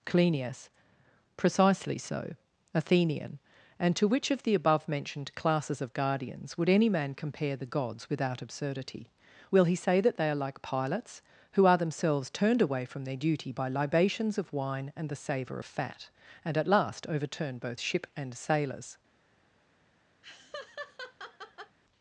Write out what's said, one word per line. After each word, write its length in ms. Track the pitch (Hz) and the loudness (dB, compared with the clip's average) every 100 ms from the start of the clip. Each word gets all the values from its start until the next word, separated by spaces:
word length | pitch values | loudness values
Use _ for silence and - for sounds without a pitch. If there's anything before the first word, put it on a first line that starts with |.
| - | 2
CLEINIAS: 640 | 175 175 151 123 135 - _ _ _ _ _ _ - | 4 4 2 -4 -10 -18 _ _ _ _ _ _ -2
Precisely 600 | 180 - 190 185 - 135 | 0 4 4 4 -2 -6
so. 360 | - - - - _ _ _ | -6 -6 -6 -12 _ _ _
ATHENIAN: 640 | 165 - 180 170 143 - 143 _ _ - _ | -4 4 4 4 0 -6 -12 _ _ -20 _
And 180 | 175 | 0
to 120 | 175 208 | 2 2
which 240 | 262 - | 2 0
of 100 | 269 | -2
the 140 | - | 2
above 320 | 196 156 156 - | 2 4 4 2
mentioned 480 | 143 135 147 139 | -4 -4 -8 -10
classes 440 | - 165 156 - 139 | -2 0 0 0 -6
of 140 | 127 | -4
guardians 640 | - 139 135 120 - 139 - | -2 -2 -2 -4 -10 -10 -2
would 120 | 170 | 4
any 200 | 196 226 | 6 6
man 240 | 175 139 | 2 -2
compare 420 | 139 151 - 147 | -6 -8 -4 -4
the 120 | 135 127 | -4 -4
Gods 420 | 151 120 110 - | -4 -4 -6 -6
without 320 | 135 135 127 | -2 -2 -4
absurdity? 680 | 120 - 143 135 - - - _ _ - - | -10 -8 -6 -6 -10 -14 -16 _ _ -20 2
Will 140 | 190 | 6
he 100 | 170 | 6
say 240 | 180 - 185 | 4 4 4
that 160 | 214 | 4
they 140 | - 156 | 2 0
are 80 | 147 | 0
like 240 | 135 - | -4 -6
pilots, 600 | - 135 131 190 - - _ - _ | -4 -2 0 -4 -8 -20 _ -20 _
who 120 | - | 6
are 120 | 190 180 | 8 8
themselves 520 | 165 - 170 143 127 | 2 0 0 0 -2
turned 320 | - 208 247 | 0 2 4
away 240 | 165 131 | 2 0
from 180 | 123 139 | -4 -8
their 140 | 131 135 | -8 -2
duty 340 | 156 151 139 | -2 -2 -4
by 160 | 123 131 | -6 -4
'libations 720 | 131 143 165 202 - 220 202 | -2 2 4 4 2 -2 -2
of 140 | 180 | -4
wine 400 | 143 135 135 139 | -4 -4 -4 -6
and 140 | - 151 | -8 -6
the 80 | 143 | -6
savour 420 | - 135 127 127 | -4 -4 -4 -8
of 80 | |
fat,' 460 | - - 135 - - _ - - | -8 -6 -6 -8 -20 _ -20 -10
and 140 | 170 151 | -4 -2
at 80 | 156 | 2
last 400 | 202 123 - - | 2 2 -6 -6
overturn 500 | 151 143 - 151 127 | -4 -4 -6 -6 -6
both 240 | 123 120 | -8 -8
ship 260 | - 175 - - | -4 -6 -6 -10
and 180 | 131 | -10
sailors? 640 | 120 - 151 143 - - - _ _ _ _ _ _ _ _ _ _ _ _ - - - 587 - - 554 - 494 _ - _ 427 - 415 _ _ _ | -10 0 0 0 -8 -14 -20 _ _ _ _ _ _ _ _ _ _ _ _ -20 -20 -16 -16 -14 -14 -14 -14 -16 _ -20 _ -20 -18 -20 _ _ _